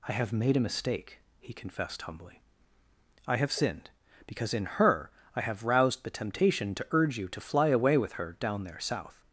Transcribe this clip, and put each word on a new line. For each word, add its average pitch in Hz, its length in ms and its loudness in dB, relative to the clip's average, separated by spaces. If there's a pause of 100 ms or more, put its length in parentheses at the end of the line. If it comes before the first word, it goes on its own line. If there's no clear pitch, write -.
"I 113 60 -2
have 110 200 -2
made 123 240 2
a 131 40 4
mistake," - 580 -4 (200)
he - 140 -16
confessed - 500 -8
humbly. 82 380 -14 (840)
"I 127 100 0
have 139 140 0
sinned, 92 400 -2 (360)
because - 260 -4
in 104 120 -2
her 92 460 2 (240)
I 123 60 -2
have 110 220 -4
roused 127 400 4
the 117 60 -8
temptation 107 680 0
to - 160 -6
urge 160 260 2
you 98 120 -4
to - 120 -10
fly 147 280 2
away 135 300 4
with 110 160 0
her 87 260 -6
down 104 240 -2
there 85 160 -10
south. - 540 -6